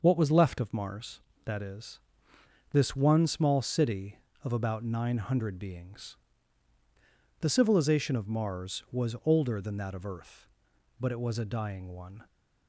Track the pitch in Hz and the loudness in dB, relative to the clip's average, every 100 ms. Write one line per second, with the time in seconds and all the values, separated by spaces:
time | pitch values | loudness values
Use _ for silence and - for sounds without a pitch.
0 | 170 170 147 160 160 - 113 110 98 101 | 6 4 6 6 6 2 -4 -4 -6 -8
1 | - - _ _ - 104 101 98 - - | -12 -18 _ _ -8 -6 -8 -12 -16 -20
2 | _ _ _ _ _ _ _ 143 131 135 | _ _ _ _ _ _ _ 2 2 2
3 | 143 156 165 - 147 139 - - 139 98 | 4 6 4 2 2 2 0 0 0 0
4 | 98 - _ _ 123 117 113 110 117 113 | -8 -16 _ _ -4 -2 -2 -2 -4 -2
5 | 120 120 98 131 110 92 98 87 87 101 | 0 -2 0 -2 -2 -6 -10 -10 -14 -18
6 | - - _ _ _ _ _ _ _ _ | -18 -20 _ _ _ _ _ _ _ _
7 | _ _ _ _ 160 - 220 202 143 151 | _ _ _ _ 0 4 6 4 4 2
8 | - 127 101 110 107 92 92 - _ 123 | 2 -2 -2 -4 -2 -4 -8 -12 _ -4
9 | 117 113 - 160 127 107 98 104 98 92 | -4 -2 2 2 2 -4 -4 -6 -6 -8
10 | 98 90 - - _ _ _ _ _ _ | -8 -10 -14 -20 _ _ _ _ _ _
11 | 123 120 120 113 107 113 107 95 92 90 | -6 -4 -4 -4 -4 -4 -4 -6 -10 -12
12 | 90 101 - _ _ _ | -14 -16 -20 _ _ _